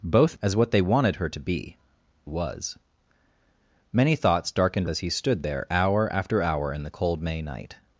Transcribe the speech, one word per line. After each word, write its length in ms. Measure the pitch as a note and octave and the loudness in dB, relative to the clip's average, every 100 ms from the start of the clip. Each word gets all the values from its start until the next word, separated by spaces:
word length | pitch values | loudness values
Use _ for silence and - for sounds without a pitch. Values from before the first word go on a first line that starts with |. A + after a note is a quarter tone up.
Both 340 | F2 G#2+ D#3+ - | 4 4 4 2
as 140 | G2+ G2+ | 0 2
what 160 | A#2 | 4
they 100 | G#2 | 4
wanted 360 | F#2 B2+ A#2+ E2+ | 4 4 2 0
her 120 | E2 | -6
to 100 | D#2 | -4
be, 380 | C2+ F2 - - _ _ _ _ | -4 -4 -4 -18 _ _ _ _
was. 540 | - D#2+ D#2+ G1+ - - _ _ _ _ _ _ _ _ _ _ _ | -8 -4 -4 -6 -12 -14 _ _ _ _ _ _ _ _ _ _ _
Many 240 | A#2 C#3+ D#3 | 2 4 4
thoughts 360 | G2+ E2+ - | 2 2 0
darkened 360 | - F#2 G#2 E2 | 0 2 2 -2
As 100 | D#2+ | -4
he 100 | F2 | -4
stood 340 | - C#3 F#2 | -4 -2 -2
there 240 | D2+ C#2 - | -2 -6 -2
hour 400 | F2+ F#2+ G2+ A2 | 0 2 2 0
after 300 | G2 - A2 | -2 0 0
hour 300 | E2+ D2+ C#2+ | 0 -2 -4
in 100 | D2 | -6
the 80 | D2 | -8
cold 300 | - F2+ E2 | -2 -2 0
May 180 | E2 D#2+ | -4 -4
night. 360 | D#2 A#1+ - - _ | -6 -10 -14 -20 _